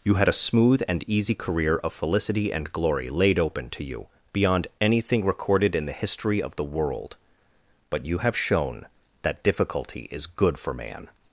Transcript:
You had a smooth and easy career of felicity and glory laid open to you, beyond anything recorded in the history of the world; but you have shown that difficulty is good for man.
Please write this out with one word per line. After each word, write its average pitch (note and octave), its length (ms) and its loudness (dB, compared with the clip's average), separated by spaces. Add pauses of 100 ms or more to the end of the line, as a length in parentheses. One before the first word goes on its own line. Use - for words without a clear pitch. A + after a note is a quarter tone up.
You G2+ 120 4
had G2 140 4
a - 140 0
smooth B2 440 4
and F2 200 -2
easy G#2 280 0
career E2 420 0
of D#2+ 160 -4
felicity G#2 580 0
and D#2 200 -6
glory C#2+ 400 -2
laid F3 260 4
open D#2+ 340 -2
to - 120 -10
you, A1+ 240 -10 (260)
beyond F#2 340 2 (120)
anything A2 440 2
recorded F#2+ 520 2
in D#2 100 -2
the D2 60 -6
history G#2 520 -2
of C#2 140 -6
the D#2+ 80 -4
world; C#2+ 540 -4 (760)
but C2+ 160 -4
you E2+ 120 0
have A#2 180 0
shown C2+ 500 -2 (360)
that D2 200 -4
difficulty - 680 0
is D2 180 -6
good F2 300 2
for - 160 -6
man. A#1+ 360 -12 (240)